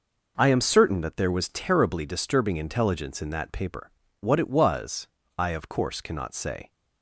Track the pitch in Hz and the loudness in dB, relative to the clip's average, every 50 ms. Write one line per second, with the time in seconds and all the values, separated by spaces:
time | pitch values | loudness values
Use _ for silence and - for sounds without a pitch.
0 | _ _ _ _ _ _ _ - 123 139 131 127 - - - 220 226 - 95 90 | _ _ _ _ _ _ _ 2 4 4 4 4 2 6 6 6 6 6 4 0
1 | 80 80 _ - 98 92 90 92 90 - _ - - - 185 170 123 85 - 82 | -2 -4 _ 0 0 2 2 0 -2 -4 _ -10 -2 0 2 4 4 2 0 -4
2 | 78 139 87 - - - - 135 113 104 90 78 78 80 - 120 117 101 90 76 | -6 -6 -6 -6 -4 0 0 2 2 2 -2 -2 -4 -4 0 0 2 2 0 -2
3 | 78 67 - - 80 76 78 80 69 - - - 95 90 - - - - _ _ | -6 -10 -8 -8 -6 -6 -4 -6 -6 -8 -6 -6 -6 -6 -6 -10 -14 -14 _ _
4 | _ _ _ _ - 107 139 160 156 - 127 151 151 101 73 62 - - - - | _ _ _ _ 0 0 2 2 2 0 2 4 4 4 2 -2 -6 -8 -10 -12
5 | - _ _ _ _ _ _ - 90 87 82 78 73 - - - 98 67 - - | -12 _ _ _ _ _ _ -4 -2 -2 -2 -6 -8 -6 -4 -4 -4 -4 -6 -10
6 | - - 80 76 64 - - - - 85 - 50 - _ _ _ _ _ _ _ | -10 -8 -8 -8 -8 -8 -10 -8 -8 -8 -8 -8 -12 _ _ _ _ _ _ _